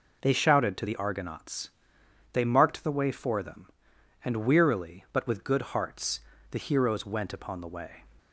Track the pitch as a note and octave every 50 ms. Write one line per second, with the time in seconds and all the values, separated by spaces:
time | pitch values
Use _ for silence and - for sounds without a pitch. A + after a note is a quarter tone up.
0 | _ _ _ _ - C#3 C3 - - D#3+ D3 C#3+ B2 G#2 F#2 - - G#2+ A2 -
1 | G2 G#2 G2 F#2+ F2+ E2+ D#2+ - _ - - - - - _ _ _ _ _ _
2 | _ _ _ _ _ _ - B2+ A#2+ A#2+ A#2+ C3 D3+ D3+ - - - D#3 C#3+ C#3+
3 | C#3 C#3 - - - C3 A2+ G#2 F2+ - - - F#2 - _ _ _ _ _ _
4 | _ _ _ _ - C3 A#2 A2 G#2+ A#2+ D3 E3+ E3+ D3+ A#2+ F#2+ F2 E2 F2 F#2+
5 | - _ - C3+ - - A2+ G2+ - - C3+ C3+ A#2 - - A2+ F#2 - - -
6 | - - - - - - - - - - - A#2 - - D3+ C3+ B2+ A#2 A2 G2+
7 | - G#2 G2+ A2 G2+ F2+ - F2+ - - F#2+ F2+ E2+ E2+ F2 F2 E2 - - -
8 | - - - - _ _